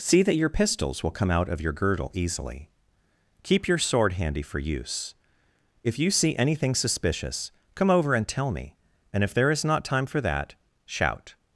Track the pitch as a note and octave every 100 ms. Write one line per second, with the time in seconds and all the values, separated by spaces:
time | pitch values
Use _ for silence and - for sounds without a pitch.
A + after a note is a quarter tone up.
0 | - F3 G3 D#3 D#3+ - G#3 - C#2 -
1 | E2 - F#2+ E2+ F2 D#2+ D#2 D2 G2 F2+
2 | C2+ F#2 F2 - C2 C2 D2+ _ _ _
3 | _ _ _ _ - F#3+ G3 F3 - B2+
4 | G#2 F2+ D#2+ D2 C#2+ D2 D2 C#2 A#1+ -
5 | - - _ _ _ _ _ _ A#2+ A2+
6 | F3 - D#3+ - B2+ D#3 C3 B2+ A#2 -
7 | F2 - C#2 - - _ _ - F#3+ F3+
8 | D3 B2 G#2+ - C3+ D#2 C#2 _ _ _
9 | _ G2+ G2+ A#2+ C3+ D3+ D#3 D#3 - C3
10 | C3+ D3+ G#2 C#2+ D2+ - _ _ - -
11 | C#2+ - - - _